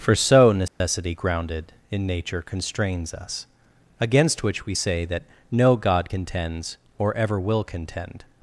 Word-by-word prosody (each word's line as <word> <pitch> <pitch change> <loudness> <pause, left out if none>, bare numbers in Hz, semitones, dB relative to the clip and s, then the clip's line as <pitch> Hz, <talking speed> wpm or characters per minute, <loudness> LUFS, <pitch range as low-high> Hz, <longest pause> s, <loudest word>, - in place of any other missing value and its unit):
For 110 - +4
so 130 +1 +8
necessity 90 -2 -2
grounded 85 -2 -4 0.2
in 100 -2 -3
nature 90 0 -4
constrains 90 -1 -4
us, - - -8 0.5
against 140 +6 +4
which 105 -4 -3
we 100 - -5
say 85 -2 -1
that 85 0 -5 0.3
no 125 +2 +6
God 90 -6 +1
contends, 85 -3 -6 0.2
or 105 0 -1
ever 110 -3 0
will 110 +3 0
contend. 85 -4 -11
95 Hz, 140 wpm, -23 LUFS, 85-110 Hz, 0.5 s, so